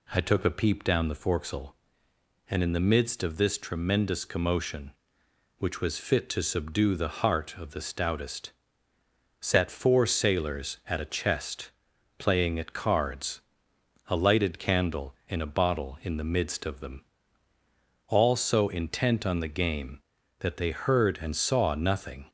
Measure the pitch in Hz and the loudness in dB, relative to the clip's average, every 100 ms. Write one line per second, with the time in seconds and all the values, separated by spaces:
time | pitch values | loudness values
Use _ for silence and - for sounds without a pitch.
0 | - 92 - 101 90 - 107 101 - 85 | -2 -2 2 2 2 2 0 2 0 2
1 | 80 73 95 85 - 69 67 _ _ _ | 0 -2 -2 -2 -2 -8 -10 _ _ _
2 | _ _ _ _ _ 95 87 85 92 113 | _ _ _ _ _ 0 0 2 4 4
3 | 120 - 87 78 101 - - 82 87 101 | 2 -2 -4 2 0 0 -6 -4 0 2
4 | 98 87 - 85 87 87 - 76 69 _ | 0 -4 -4 -2 0 0 -2 -10 -12 _
5 | _ _ _ _ _ _ 92 - 87 - | _ _ _ _ _ _ -4 -2 -4 -4
6 | - 127 - - - 87 78 80 104 87 | 0 0 0 -4 -2 -4 -2 2 2 2
7 | 80 - 110 82 73 - 80 76 - - | -2 0 0 0 -4 -12 -10 -10 -10 -4
8 | 85 78 71 - - _ _ _ _ _ | -2 -2 -8 -12 -16 _ _ _ _ _
9 | _ _ _ _ - 98 87 - 131 127 | _ _ _ _ 2 2 2 0 4 4
10 | 117 - 107 90 76 71 69 - - 85 | 4 2 2 2 0 -4 -8 -12 -6 -6
11 | 76 - 107 78 - - - _ _ _ | -4 -2 0 -2 -4 -12 -14 _ _ _
12 | _ _ - 92 87 82 80 - 110 90 | _ _ 2 4 2 0 -6 -4 0 2
13 | 69 67 - - _ _ _ _ _ _ | 0 -6 -10 -10 _ _ _ _ _ _
14 | - 87 95 107 98 - - 92 90 76 | -4 2 4 4 2 0 2 2 2 -2
15 | 67 - - 87 78 82 90 80 69 71 | -8 -14 -6 -4 -2 2 2 0 -6 -8
16 | 95 78 78 87 80 - 80 71 69 67 | -6 -4 -2 0 -2 -4 -8 -8 -12 -12
17 | _ _ _ _ _ _ _ _ _ _ | _ _ _ _ _ _ _ _ _ _
18 | _ 104 120 123 - 110 104 87 82 - | _ 4 6 4 2 2 2 0 -4 0
19 | 127 113 98 87 80 76 85 76 67 69 | 2 2 0 -2 -2 -2 -2 -2 -6 -12
20 | _ _ _ _ 87 - 85 78 - 131 | _ _ _ _ -6 -2 -4 -2 0 2
21 | 104 82 82 76 - 127 90 73 85 98 | 2 0 -4 -4 0 2 2 2 0 0
22 | - 67 69 | -4 -14 -16